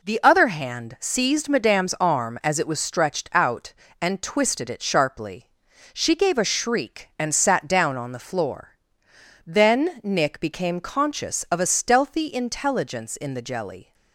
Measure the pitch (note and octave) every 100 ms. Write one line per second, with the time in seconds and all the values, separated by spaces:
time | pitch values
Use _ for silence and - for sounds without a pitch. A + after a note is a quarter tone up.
0 | F#3 A3 C4+ F4 D4 D#3 C3 A#2+ A2+ -
1 | - - B3+ D4+ D4 C#4 G#3+ G3 F#3 -
2 | F3+ C#3+ A#2 A#2 D3+ D3+ D#3 D3+ - -
3 | D3+ - - E3+ D3 A#2 - _ - _
4 | F3 G3 - - C4+ - A#2+ A2 - E3
5 | C3 - G#2 F#2 _ _ _ _ - -
6 | - D#4+ G4 C4+ F#3+ - A#3 A3+ A2+ -
7 | - - D#3 D3 - F3+ C#3+ F#3 D#3 C3
8 | A#2+ B2 - F#3 C#3+ G2 - _ _ _
9 | _ - - _ - F#3 G#3+ A#3+ E4 C4+
10 | G#3 F#3+ D3 - D#3+ - F3+ F3 - C4+
11 | D4 - F2 - - F3 F3+ - - B3
12 | C#4 D#4+ D#4 B3 B3 - C#4+ A#3+ C3+ A#2+
13 | A2 - C#3+ B2+ A#2 A#2+ G2 F#2 E2+ _
14 | _